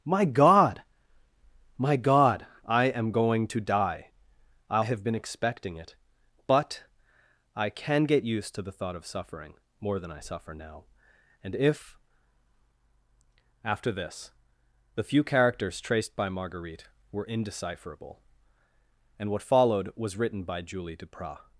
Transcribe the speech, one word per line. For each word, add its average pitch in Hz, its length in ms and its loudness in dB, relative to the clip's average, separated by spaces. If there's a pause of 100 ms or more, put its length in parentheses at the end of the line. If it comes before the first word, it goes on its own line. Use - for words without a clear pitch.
My 190 220 2
God! 143 560 6 (960)
My 139 180 2
God! 135 520 4 (180)
I 117 200 2
am 120 260 -2
going 113 380 2
to 113 140 -4
die! 98 500 -2 (600)
I 110 140 2
have 110 180 -4
been 113 140 -2
expecting 104 600 -6
it, 80 200 -16 (500)
but - 380 2 (720)
I 107 120 -2
can 147 360 0
get 143 180 4
used 113 320 -4
to 101 80 -6
the 95 80 -8
thought 90 240 -8
of 85 100 -12
suffering 80 500 -12 (260)
more 101 180 -2
than 85 140 -8
I 73 80 -12
suffer 82 340 -12
now, 78 300 -16 (580)
and 98 140 -8
if, 147 400 0 (1700)
After 110 260 -2
this 90 400 -10 (640)
the 110 80 -4
few 143 220 2
characters 123 560 2
traced 110 340 -2
by 101 140 -2
Marguerite 87 560 -10 (260)
were 101 160 -6
indecipherable, 90 960 -8 (1000)
and 104 120 -4
what 104 120 -2
followed 113 540 4
was 104 220 -6
written 110 260 -2
by 87 160 -6
Julie 85 360 -10
Duprat. 78 420 -12 (220)